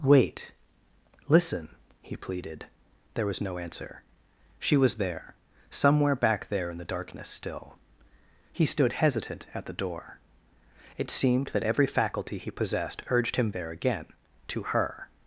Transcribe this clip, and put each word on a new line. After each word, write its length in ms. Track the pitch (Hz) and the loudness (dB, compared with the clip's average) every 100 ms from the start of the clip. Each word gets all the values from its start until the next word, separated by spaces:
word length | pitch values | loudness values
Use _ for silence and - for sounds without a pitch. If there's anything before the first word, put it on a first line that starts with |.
"Wait! 480 | 139 143 95 - - _ _ _ _ _ _ _ - | 8 6 6 -2 -16 _ _ _ _ _ _ _ 4
Listen!" 480 | 160 - 90 80 - _ _ | 6 6 0 -6 -18 _ _
he 140 | - | -12
pleaded. 500 | 107 - 92 85 78 - _ _ _ _ | -10 -6 -8 -8 -12 -14 _ _ _ _
There 140 | - 104 | -2 -2
was 120 | 98 | -2
no 200 | 101 90 | -4 -4
answer. 420 | 85 - - - _ _ _ _ _ _ | -6 -8 -10 -14 _ _ _ _ _ _
She 180 | - | 2
was 200 | 143 131 | 4 4
there 400 | 107 92 82 - _ _ _ _ | 2 -2 -4 -12 _ _ _ _
somewhere 460 | - 143 147 143 | 2 4 4 2
back 340 | 139 113 110 - | 2 2 0 -2
there 220 | 98 87 | -4 -2
in 80 | 85 | -6
the 60 | |
darkness 440 | 85 90 90 - - | -6 -6 -6 -10 -4
still. 480 | - 90 78 - - _ _ _ _ _ _ _ | -4 -4 -8 -12 -20 _ _ _ _ _ _ _
He 120 | - | 0
stood 280 | 160 - 127 | 0 4 0
hesitant 540 | - 156 117 - 90 - | 2 2 2 -4 -10 -8
at 140 | 113 - | -10 -8
the 60 | |
door. 460 | 92 95 82 - - _ _ _ _ _ - - - | -6 -4 -6 -12 -20 _ _ _ _ _ -20 -18 -6
It 140 | 135 | 2
seemed 380 | - 131 127 139 | 4 6 2 0
that 160 | 104 | -2
every 220 | 92 113 139 | 0 2 2
faculty 520 | - 110 - - 98 | 2 0 -2 -6 -8
he 100 | 110 | -8
possessed 540 | - 104 101 85 - - | -4 -2 0 -2 -8 0
urged 280 | 123 120 - | 0 2 0
him 140 | 113 | -2
there 180 | 92 82 | -2 -8
again 360 | 85 127 92 78 _ _ _ - | -4 -2 -2 -8 _ _ _ -8
to 160 | 113 | -6
her. 460 | - 120 82 - - _ | -2 0 0 -6 -18 _